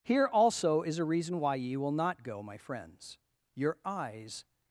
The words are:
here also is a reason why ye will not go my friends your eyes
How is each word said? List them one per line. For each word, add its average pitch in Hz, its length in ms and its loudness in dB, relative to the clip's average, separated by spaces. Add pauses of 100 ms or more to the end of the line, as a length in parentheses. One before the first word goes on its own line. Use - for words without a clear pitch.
here 262 240 4
also 208 540 4
is 160 160 -4
a 170 80 0
reason 170 340 0
why 143 160 2
ye 127 220 -4
will 139 140 -2
not 160 320 -2
go 107 180 -8
my 104 160 -12
friends 95 640 -14 (340)
your 147 320 -2
eyes 113 600 -8 (240)